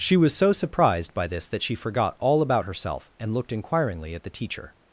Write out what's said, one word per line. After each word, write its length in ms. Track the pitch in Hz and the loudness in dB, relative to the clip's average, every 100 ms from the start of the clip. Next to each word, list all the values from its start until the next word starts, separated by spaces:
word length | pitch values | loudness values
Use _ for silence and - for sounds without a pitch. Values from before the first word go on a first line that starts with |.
She 160 | - 185 | 4 4
was 180 | 156 | 4
so 160 | - 196 | 4 2
surprised 600 | 202 175 - 147 87 82 | 2 -2 2 4 4 -2
by 140 | - 87 | -4 -4
this 180 | 87 | -4
that 160 | - 104 | -4 -4
she 140 | - | -4
forgot 400 | 113 117 117 98 - | -4 -2 0 0 0
all 240 | 127 151 | 2 2
about 240 | 143 120 | 4 2
herself 480 | 90 90 87 67 - _ | 0 -6 -4 -6 -10 _
and 160 | 110 | -4
looked 160 | 117 - | -4 -4
inquiringly 640 | 110 - 165 135 85 78 | -6 -2 0 0 -4 -8
at 80 | 82 | -10
the 60 | - | -10
teacher. 480 | - 113 - - _ _ | -10 -8 -8 -12 _ _